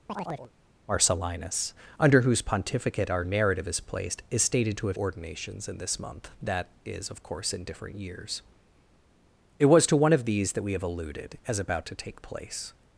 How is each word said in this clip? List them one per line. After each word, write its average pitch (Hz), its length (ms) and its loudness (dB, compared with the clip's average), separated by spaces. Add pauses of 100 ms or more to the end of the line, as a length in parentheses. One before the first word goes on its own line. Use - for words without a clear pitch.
(880)
Marcellinus, 87 840 0 (260)
under 139 220 8
whose 120 200 4
pontificate 107 680 -2
our 90 140 0
narrative 92 440 0
is - 120 -4
placed, - 500 -8
is 120 120 0
stated 110 360 2
to 110 100 -4
have 95 100 -2
ordinations 98 760 -6
in 92 100 -10
this 90 200 -4
month, - 320 -12 (100)
that 92 280 -4 (160)
is, 95 260 -8
of - 120 -14
course, - 300 -6
in 92 120 -8
different 87 320 -12
years. 90 460 -10 (1160)
It 147 80 8
was 156 200 10
to 160 100 4
one 151 160 6
of 131 120 4
these 104 280 0
that 107 100 -2
we 101 100 -2
have 90 100 -2
alluded, 85 640 -8
as 107 120 -2
about 90 280 -2
to - 80 -10
take - 280 -12
place. - 500 -12 (240)